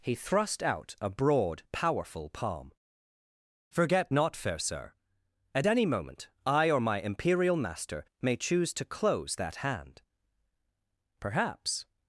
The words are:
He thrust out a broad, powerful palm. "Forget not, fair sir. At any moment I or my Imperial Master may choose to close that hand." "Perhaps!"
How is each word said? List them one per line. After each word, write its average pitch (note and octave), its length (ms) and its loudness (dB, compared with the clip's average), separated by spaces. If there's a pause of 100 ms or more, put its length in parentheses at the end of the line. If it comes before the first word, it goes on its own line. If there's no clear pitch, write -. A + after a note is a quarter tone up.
He B2 140 0
thrust G3+ 480 0
out A2+ 360 -2
a G#2 100 -2
broad, A2 600 2
powerful F2 580 -2
palm. D#2 420 -6 (960)
"Forget E3+ 420 2
not, D3 240 2
fair E2+ 240 -4
sir. C2 340 -6 (600)
At C#3+ 140 2
any A3+ 200 4
moment E2 440 -4 (160)
I D3+ 240 4
or C#3+ 100 4
my G#2+ 200 2
Imperial F3+ 560 2
Master E2+ 500 -4 (160)
may B2 140 2
choose F3 380 0
to - 120 -6
close C3+ 500 -2
that E2 200 -4
hand." F#2+ 460 -6 (1160)
"Perhaps!" B2 680 -2 (240)